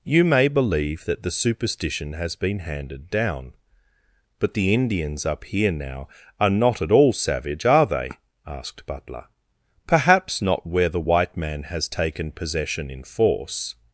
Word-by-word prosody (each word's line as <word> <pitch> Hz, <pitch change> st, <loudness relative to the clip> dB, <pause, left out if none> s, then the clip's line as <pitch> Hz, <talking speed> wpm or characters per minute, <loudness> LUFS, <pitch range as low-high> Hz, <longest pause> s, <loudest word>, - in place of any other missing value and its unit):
You 165 Hz, +5 st, +5 dB
may 140 Hz, -6 st, +5 dB
believe 85 Hz, -, -1 dB
that -, -, -4 dB
the 90 Hz, -, -3 dB
superstition 110 Hz, -7 st, -2 dB
has 85 Hz, +1 st, -5 dB
been 100 Hz, +2 st, -3 dB
handed 70 Hz, -2 st, -10 dB
down." 90 Hz, -, -3 dB, 0.8 s
"But -, -, -2 dB
the 100 Hz, -1 st, +2 dB
Indians 90 Hz, -, -1 dB
up -, -, -3 dB
here 105 Hz, 0 st, 0 dB
now 70 Hz, -3 st, -9 dB, 0.3 s
are 105 Hz, -1 st, +4 dB
not 115 Hz, +4 st, +2 dB
at -, -, -3 dB
all 140 Hz, -3 st, +8 dB
savage, 75 Hz, -5 st, -3 dB
are -, -, +7 dB
they?" 65 Hz, 0 st, -4 dB, 0.4 s
asked -, -, -12 dB
Butler. -, -, -11 dB, 0.6 s
"Perhaps 180 Hz, +2 st, +4 dB
not 95 Hz, -3 st, -1 dB
where 90 Hz, +1 st, +2 dB
the 90 Hz, 0 st, -3 dB
white 85 Hz, +2 st, +1 dB
man 75 Hz, -3 st, -6 dB
has -, -, -4 dB
taken 80 Hz, -1 st, -4 dB
possession 80 Hz, -4 st, -5 dB
in 65 Hz, 0 st, -13 dB
force. -, -, -1 dB
85 Hz, 155 wpm, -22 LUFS, 75-110 Hz, 0.8 s, all